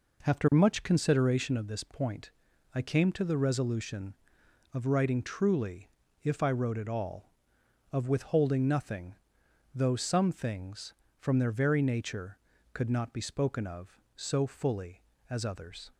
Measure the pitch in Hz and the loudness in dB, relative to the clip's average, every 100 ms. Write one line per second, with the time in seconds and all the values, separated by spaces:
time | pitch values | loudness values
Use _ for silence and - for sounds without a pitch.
0 | _ _ - 143 147 147 208 - - 170 | _ _ -2 2 4 6 6 2 0 2
1 | - 135 127 127 - 123 107 107 - - | 4 4 4 2 0 -2 -2 -10 -12 -6
2 | 131 104 - _ _ _ _ 127 - 151 | -4 -4 -14 _ _ _ _ -8 0 2
3 | 185 - 180 151 135 127 120 117 - 104 | 2 2 0 2 2 2 0 -2 -4 -8
4 | 98 - _ _ _ _ _ 131 127 139 | -10 -12 _ _ _ _ _ -4 0 2
5 | 135 127 - - 202 175 104 90 - _ | 2 0 -2 0 2 2 -2 -8 -18 _
6 | _ _ 147 147 143 127 120 110 107 113 | _ _ -4 0 0 2 0 -2 -2 -4
7 | 92 90 _ _ _ _ _ _ _ 135 | -4 -8 _ _ _ _ _ _ _ -4
8 | 127 135 - 160 143 135 131 147 - 101 | 0 -2 2 2 4 4 2 0 -2 -10
9 | 87 98 _ _ _ _ _ 127 131 123 | -10 -18 _ _ _ _ _ -2 0 0
10 | - 180 190 - 120 98 92 104 - _ | 0 2 2 0 -6 -6 -10 -12 -16 _
11 | _ _ - 131 123 110 143 151 135 117 | _ _ 0 2 2 0 2 2 2 0
12 | - 104 92 - _ _ _ - 117 120 | -4 -10 -12 -16 _ _ _ -6 0 0
13 | 117 117 - - 139 - 98 87 90 _ | 0 -6 -6 -2 -2 0 -6 -8 -14 _
14 | _ - - 139 139 - 143 104 90 90 | _ -12 -2 -2 -2 -2 -2 -2 -8 -16
15 | _ _ _ 123 110 90 85 - - | _ _ _ -4 -4 -6 -14 -16 -18